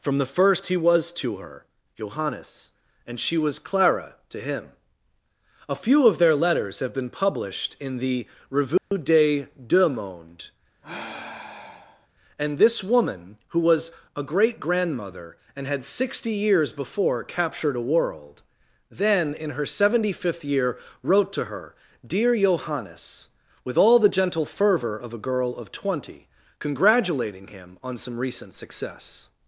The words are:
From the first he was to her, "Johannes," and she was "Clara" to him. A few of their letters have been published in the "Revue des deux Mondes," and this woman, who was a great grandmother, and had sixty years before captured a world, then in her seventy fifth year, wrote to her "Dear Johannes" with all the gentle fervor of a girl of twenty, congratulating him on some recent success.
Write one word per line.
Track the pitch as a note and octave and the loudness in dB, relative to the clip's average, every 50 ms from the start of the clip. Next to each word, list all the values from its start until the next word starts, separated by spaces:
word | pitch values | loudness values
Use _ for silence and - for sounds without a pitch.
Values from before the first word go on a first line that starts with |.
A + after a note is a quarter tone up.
From | - C#3+ C3+ | -2 0 0
the | C#3 C#3 | 0 -2
first | - - F3+ F#3 G3 F#3+ - - | -2 2 4 4 4 4 2 0
he | - F#3 | 0 0
was | F3+ D#3+ E3+ E3+ E3 D3+ - | 2 4 4 4 4 2 0
to | - - - B2 G#2 | -2 -2 -4 -4 -4
her, | F#2 F2+ D#2 C#2+ C#2+ _ _ _ _ _ _ _ | -6 -10 -14 -16 -18 _ _ _ _ _ _ _
"Johannes," | - A2 G#2 A#2 D3 D#3 D3+ A#2+ F2 D#2 - - - - - _ _ _ _ _ _ _ | -10 -10 -8 -4 -4 -4 -4 -4 -6 -10 -12 -12 -12 -14 -18 _ _ _ _ _ _ _
and | B2 A#2+ A#2 | -12 -6 -4
she | - - E3 | -2 0 0
was | E3 D#3 D3+ C#3 - | 0 0 0 -2 -2
"Clara" | _ - - F#3+ F#3+ E3 A#2+ G2 D#2+ C#2 - _ _ _ | _ -4 0 4 4 4 4 2 -4 -12 -18 _ _ _
to | - G#2+ | -10 -8
him. | A2 C#3 C#3+ A#2+ D#2 C#2+ _ _ _ _ _ _ _ _ _ _ _ _ _ _ _ _ _ _ - - | -6 -6 -6 -6 -8 -14 _ _ _ _ _ _ _ _ _ _ _ _ _ _ _ _ _ _ -8 -8
A | C#3+ | -8
few | - - G#3+ C4+ D4+ C#4 | -4 2 4 4 6 6
of | A3+ E3+ | 6 6
their | C3+ E3+ D#3+ D#3 | 6 4 4 4
letters | C#3+ D#3+ F3 E3+ C3 G#2+ G2 - - | 2 2 0 0 0 -2 -4 -4 -6
have | C3+ A#2+ | -6 -4
been | G#2 C3+ B2+ A#2+ | -4 -6 -6 -6
published | - - G3 G3+ D3+ B2 G#2 G2 F#2+ - - - - _ | -4 -2 -2 0 0 -2 -6 -6 -6 -8 -8 -8 -10 _
in | C#3+ C3+ C3 B2 | -8 -8 -6 -4
the | B2+ C3 B2+ B2 G#2+ _ - - - _ | -2 -2 -2 -2 -4 _ -18 -20 -16 _
"Revue | C3+ C#3+ C#3 A#2 C#3+ F#3 _ _ G3+ | 0 0 0 2 0 0 _ _ -6
des | F#3 C3+ D3+ D#3+ D#3 D3+ D3+ D3 C#3+ C#3 - _ - B2 | -4 2 4 6 6 6 4 2 0 -2 -8 _ -20 -2
deux | A2 E3+ F#3 F#3+ D#3+ | 2 4 4 4 4
Mondes," | C3+ A2+ G2+ F#2+ F2+ F2 E2 E2 E2+ - - - _ _ _ _ _ _ _ - E3+ - - - - - - - A2+ - - - - - - - - - - - _ _ _ _ _ _ _ _ _ | 2 -2 -6 -8 -10 -14 -18 -20 -18 -18 -20 -20 _ _ _ _ _ _ _ -14 -14 -12 -12 -12 -12 -14 -14 -14 -14 -16 -16 -16 -18 -18 -20 -20 -20 -20 -20 -20 _ _ _ _ _ _ _ _ _
and | - D3 D3+ D3 C#3+ | -6 -6 -6 4 4
this | G3+ A3+ - - F#3+ | 4 4 4 0 -2
woman, | F#3 A#3 B3 G3+ C3+ G2+ F2 F2 F#2 G#2+ _ _ | 2 2 2 2 0 -4 -8 -12 -20 -20 _ _
who | _ - E3+ | _ -2 2
was | E3 E3+ E3 D3+ - - - - _ _ _ | 4 4 4 4 2 -6 -10 -16 _ _ _
a | D3 C#3 | -10 -8
great | B2+ D3 F#3+ A3 A#3+ G#3 D#3+ | -4 0 2 2 2 0 -4
grandmother, | - D#3 F3 F3+ F3+ F3 D3 A#2+ G#2 G2 E2+ F2+ E2+ E2+ - _ _ _ _ | -4 -2 0 0 0 -2 -4 -6 -8 -10 -10 -12 -14 -14 -16 _ _ _ _
and | C#3 C#3 | -10 -6
had | C3+ C#3+ C3+ B2 | -4 -4 -4 -2
sixty | - - - C4 C4 - - - A3+ G#3+ | -4 0 0 -2 0 -2 -2 -2 -2 -2
years | G3+ G#3 G#3+ G3+ E3+ D3+ - | 0 2 4 4 4 4 0
before | - C#3 C3+ - - G3+ G3 D#3 B2+ A#2 A2 | -2 -6 -8 -6 -2 0 2 2 2 0 -4
captured | - - F3+ F3 D#3+ - - - D3+ B2+ | -6 -2 -2 -2 -2 -2 -2 -2 0 0
a | B2 A#2 B2 | 0 -2 2
world, | D#3 E3 D3 G#2+ F2 D#2 D2 D2 - - _ _ _ _ _ _ _ _ _ _ | 2 2 2 0 -4 -8 -16 -18 -20 -20 _ _ _ _ _ _ _ _ _ _
then | A#2 A#2+ G3+ G#3+ G#3 F#3 E3 D3 D3 | -6 -2 2 2 2 2 2 0 -4
in | D#3 D#3 D3+ | -6 -6 -6
her | B2+ C#3+ D3 | -4 -4 -4
seventy | - - - G3+ G3+ G#3+ A#3 G#3+ G#3+ F#3 | -2 2 2 4 4 4 2 2 0 -2
fifth | - - F3+ D#3+ - - | 0 -2 -2 -2 -2 -2
year, | C#3+ C#3+ C3+ B2+ B2+ A#2+ - - - - _ | 0 2 2 2 2 -2 -4 -12 -20 -20 _
wrote | - C#3 F#3+ G#3 F#3+ F#3+ - | 0 4 4 4 4 2 -2
to | D3 B2 | -4 -4
her | - G#2+ F#2+ E2 D2+ _ _ _ _ _ _ - | -4 -6 -10 -10 -14 _ _ _ _ _ _ -6
"Dear | A2+ E3+ G3+ A#3 A#3+ A#3+ G#3+ | -2 0 2 2 2 4 4
Johannes" | G3 F#3+ F3+ D3 - D#3 D3+ C3 G#2+ F2 E2 - - - - - - _ _ _ _ _ _ _ _ | 4 4 4 2 0 -4 -4 -4 -6 -8 -10 -8 -8 -8 -8 -10 -14 _ _ _ _ _ _ _ _
with | B2+ A#2+ | 0 4
all | E3 G3 A3+ A#3+ A#3 | 6 6 8 8 8
the | G#3 G3 - | 6 6 4
gentle | F#3 F#3+ F3+ - E3 D3+ | 4 0 2 0 -2 -4
fervor | - - - G3+ G#3 F#3+ D3 B2 A2+ G#2 G#2+ | -4 0 0 2 2 4 2 0 -4 -4 -6
of | B2 A#2 A2+ | -8 -8 -8
a | A2 G#2 | -6 -4
girl | C3 B2+ B2+ B2+ B2 A#2 | -2 0 0 0 -2 -4
of | A#2+ A2+ - | -6 -10 -10
twenty, | - - - G3 F3+ D3 - - D#2+ C#2 - _ _ _ _ _ _ _ | -10 -6 -2 -2 -2 -2 -4 -8 -12 -16 -18 _ _ _ _ _ _ _
congratulating | - D3 C#3+ B2 F3 G#3 A3+ B3 G3 E3+ D#3+ C3 A#2 G#2+ F#2+ F#2+ G2 | -6 -4 0 4 4 4 4 4 2 0 -2 -2 -2 -4 -6 -10 -14
him | F#2 G#2+ F#2+ F2+ F2 F#2 - - | -14 -14 -14 -14 -16 -18 -12 -8
on | B2+ B2 | -8 -6
some | A#2 - B2 A#2+ A#2 | -6 -6 -6 -4 -4
recent | B2+ C3 A#2 - A2+ G2 - | -4 -4 -4 -6 -8 -10 -10
success. | - A2+ - - - C3 G2+ E2+ - - - - - - _ _ _ _ | -12 -8 -4 -4 -4 -4 -4 -8 -10 -12 -10 -10 -12 -14 _ _ _ _